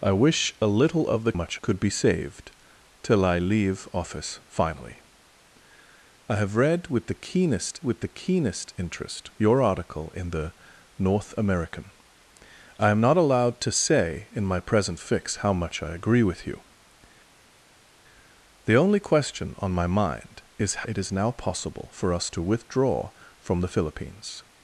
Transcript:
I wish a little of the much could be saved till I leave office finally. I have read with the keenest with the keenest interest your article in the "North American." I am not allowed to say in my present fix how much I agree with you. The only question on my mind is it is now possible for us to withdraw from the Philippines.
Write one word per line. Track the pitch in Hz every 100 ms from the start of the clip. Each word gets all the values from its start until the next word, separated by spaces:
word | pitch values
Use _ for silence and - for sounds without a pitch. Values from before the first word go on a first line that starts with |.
I | 101
wish | 95 143 165 - -
a |
little | 107 104 156 165 -
of | 113
the | 117
much | 87 82 -
could | - 92
be | 101
saved | - 117 87 71 - - - - - _ _
till | - 107 92
I | 87
leave | 90 110 98 95 -
office | 92 82 78 - - -
finally. | - 80 71 60 - - _ _ _ _ - - - - - - _ -
I | 104
have | 101 107
read | 143 175 -
with | 120 -
the | - -
keenest | 180 180 98 - -
with | 127 110
the | - -
keenest | - 185 127 - - -
interest | 87 - - - - -
your | 107 131
article | 117 92 87 78 80
in | - 87
the | 85 78 - - - - -
"North | 95 101 - -
American." | 101 90 80 - 87 - _ _ _ - - - - -
I | 107
am | 104
not | 120 170
allowed | 151 127 123 120
to | 117
say | - - 147 85 73 104
in | -
my | 98 90
present | - 110 95 82
fix | - 107 - -
how | 104
much | 92 85 -
I | 80
agree | 85 104 120
with | 104 82 -
you. | - - _ _ _ - - _ _ _ _ _ _ _ _ - - _ - _ _ -
The | 113
only | 185 202
question | - 151 139 - - -
on | 98
my | 87 87
mind | 98 95 57 - - - -
is | 104 -
it | 120 104
is | 92 95
now | 110
possible | - - 98 - - -
for | - 95
us | 87 -
to | -
withdraw | 85 117 - 127 131 67 - - - -
from | - 90
the | 90
Philippines. | - 78 - - 101 - - - _